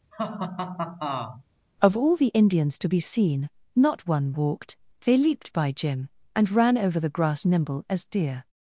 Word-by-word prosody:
Of 200 Hz, -1 st, +6 dB
all 305 Hz, +9 st, +3 dB
the 275 Hz, -7 st, +2 dB
Indians 175 Hz, -10 st, +4 dB
to 180 Hz, -, -1 dB
be 180 Hz, +1 st, +2 dB
seen 160 Hz, -, +1 dB, 0.2 s
not 285 Hz, 0 st, +3 dB
one 145 Hz, -5 st, -1 dB
walked. 150 Hz, +1 st, -4 dB, 0.3 s
They 245 Hz, +1 st, +5 dB
leaped 290 Hz, 0 st, 0 dB
by 155 Hz, -4 st, 0 dB
Jim, 135 Hz, -2 st, -4 dB, 0.3 s
and 210 Hz, -2 st, +3 dB
ran 235 Hz, +3 st, +5 dB
over 185 Hz, -6 st, 0 dB
the 160 Hz, -1 st, -2 dB
grass 155 Hz, 0 st, -1 dB
nimble 155 Hz, -6 st, 0 dB
as 190 Hz, -2 st, -2 dB
deer. 140 Hz, -10 st, -4 dB
175 Hz, 150 wpm, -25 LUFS, 145-220 Hz, 0.3 s, Of